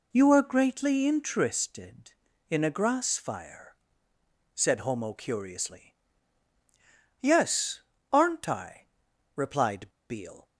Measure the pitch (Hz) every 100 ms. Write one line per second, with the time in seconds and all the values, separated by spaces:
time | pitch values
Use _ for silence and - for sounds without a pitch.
0 | _ 247 277 285 277 254 262 - 285 269
1 | 269 302 294 220 123 - - - 92 -
2 | - _ _ _ _ 156 156 151 214 254
3 | - - - 98 76 - - _ _ _
4 | _ _ _ _ _ - - 120 113 123
5 | 110 104 - 110 95 90 - 87 _ _
6 | _ _ _ _ _ _ _ _ _ _
7 | _ _ 262 320 - - - - _ _
8 | _ 277 339 330 - 107 90 - _ _
9 | _ _ _ - 139 143 113 101 - _
10 | _ 113 85 - _